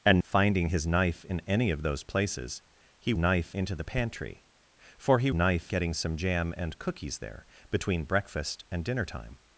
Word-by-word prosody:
And 95 Hz, -3 st, +9 dB
finding 95 Hz, -4 st, +4 dB
his 85 Hz, -2 st, 0 dB
knife 85 Hz, 0 st, +2 dB
in 90 Hz, -3 st, -4 dB
any 105 Hz, +4 st, +3 dB
of 75 Hz, -1 st, -3 dB
those 75 Hz, -4 st, -2 dB
places, 95 Hz, -11 st, -2 dB, 0.4 s
he -, -, 0 dB
knife 85 Hz, 0 st, +2 dB
into 95 Hz, 0 st, -2 dB
the -, -, -6 dB
pantry, 120 Hz, -3 st, -4 dB, 0.5 s
for 130 Hz, -3 st, +5 dB
he 135 Hz, +2 st, +3 dB
knife 85 Hz, 0 st, +2 dB
getting 85 Hz, -2 st, 0 dB
some 80 Hz, 0 st, -2 dB
jam 85 Hz, -1 st, 0 dB
and 85 Hz, -4 st, -6 dB
cookies -, -, -5 dB
there -, -, -12 dB, 0.3 s
between 85 Hz, -6 st, 0 dB
breakfast 100 Hz, -6 st, -1 dB
and 85 Hz, -2 st, -4 dB
dinner 125 Hz, -3 st, -1 dB
time. 90 Hz, -, -11 dB
90 Hz, 175 wpm, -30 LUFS, 85-100 Hz, 0.5 s, And